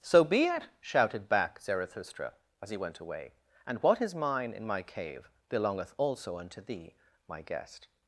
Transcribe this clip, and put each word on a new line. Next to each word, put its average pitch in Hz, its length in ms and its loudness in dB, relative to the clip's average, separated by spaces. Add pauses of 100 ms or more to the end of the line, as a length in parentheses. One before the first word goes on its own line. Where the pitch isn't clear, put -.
"So 170 200 10
be 202 220 4
it!" 349 220 -2 (120)
shouted 110 500 2
back 95 320 2
Zarathustra, 90 720 -6 (260)
as 101 120 -12
he 104 60 -6
went 87 220 -6
away: 80 340 -10 (340)
"and 123 160 -4
what 220 180 6
is 202 140 -4
mine 135 360 -2
in 104 140 -10
my 101 160 -2
cave 76 480 -10 (180)
belongeth 101 500 -2
also 123 420 -4
unto 90 220 -14
thee, 87 340 -12 (320)
my 80 160 -12
guest! - 460 -10 (180)